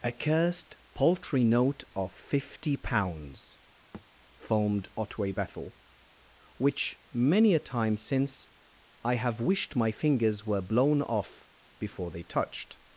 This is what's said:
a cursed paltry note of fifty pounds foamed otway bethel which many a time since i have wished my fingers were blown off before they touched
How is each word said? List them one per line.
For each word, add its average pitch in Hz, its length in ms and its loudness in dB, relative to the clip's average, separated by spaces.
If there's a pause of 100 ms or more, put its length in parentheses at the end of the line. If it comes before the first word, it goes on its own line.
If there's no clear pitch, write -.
a 117 80 -2
cursed 165 640 0 (180)
paltry 143 480 2
note 123 400 4 (120)
of 95 160 -2
fifty - 640 -4
pounds 85 840 -4 (760)
foamed 104 580 -2
otway 101 360 -4
bethel 95 460 -6 (840)
which - 440 -2 (120)
many 180 420 4
a 151 60 2
time 110 360 0
since - 520 -2 (560)
i 123 100 2
have 117 260 -2
wished 156 360 -2
my 113 160 2
fingers 110 540 2
were 101 180 0
blown 135 400 2
off - 440 -4 (300)
before 92 320 -6
they 85 140 -8
touched - 540 -6 (200)